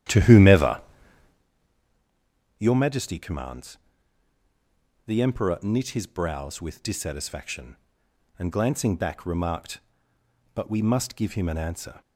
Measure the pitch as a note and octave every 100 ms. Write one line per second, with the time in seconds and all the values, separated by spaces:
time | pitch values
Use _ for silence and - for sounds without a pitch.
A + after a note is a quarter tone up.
0 | - G#2 F#2 A2 F#2+ F#2 C2 - - -
1 | - _ _ _ _ _ _ _ _ _
2 | _ _ _ _ _ _ A2 B2+ C#3+ C3+
3 | - E2+ - D2+ C2 B1+ - - _ _
4 | _ _ _ _ _ _ _ _ _ _
5 | - A2 B2+ B2 G2 E2+ G2+ A#2 B2+ A#2
6 | F#2 - E2+ C#2+ C#2 - E2 - - G2
7 | F#2 C#2+ - D2 - - B1 - _ _
8 | _ _ _ - F2+ G2+ A2+ D#3+ A#2 F2
9 | F2 - F2+ E2+ E2+ E2 - - _ _
10 | _ _ _ _ _ - - G#2+ G#2+ B2
11 | - - G#2+ - F2 D#2+ E2 E2 - -
12 | _